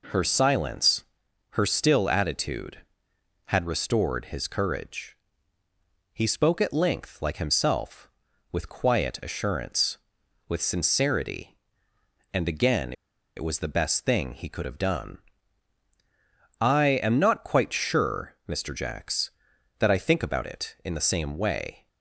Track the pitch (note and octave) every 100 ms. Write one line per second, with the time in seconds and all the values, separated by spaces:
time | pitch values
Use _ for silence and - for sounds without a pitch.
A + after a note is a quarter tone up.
0 | - G2+ E2+ - C3+ B2 C#2 A1 - -
1 | _ _ _ _ _ - G#2 - D3+ C3+
2 | F#2 F2+ F2+ C#2 - A#1+ G1+ - - _
3 | _ _ _ _ - G2 E2+ E2 - A2+
4 | E2+ B1 - C#2 - - G2 C#2+ - -
5 | - _ _ _ _ _ _ _ _ _
6 | _ - A2+ - D3+ E3+ G#3+ D3 F3 E2+
7 | - - D2+ - D#2 - D3+ B1+ A1 -
8 | - _ _ _ _ F2 - - B2+ A#2
9 | C2+ - - - G#2 D#2+ A1+ - - -
10 | _ _ _ _ _ E2 - F2+ E2 -
11 | C#3 G#2+ A1 G1+ - _ _ _ _ _
12 | _ _ _ F#2+ E2+ D2+ B2 A2 B1+ B1+
13 | _ _ _ - D#2+ - D#2+ E2+ D#2 -
14 | - A#2 C2 - - - C#2 C#2 F#2+ D#2+
15 | G#1 G1+ _ _ _ _ _ _ _ _
16 | _ _ _ _ _ _ A#2 D3 D3 C3+
17 | A2 A#2+ G3+ - - C#3 - - - D#3+
18 | D2+ G1+ - _ - E2+ - C2 A#1+ G#1+
19 | - - - _ _ _ _ _ G#2+ F#2+
20 | - E3 D2 C2 - - - - - D#2+
21 | - F2 D2 D2+ G#2 C2+ G1+ - _ _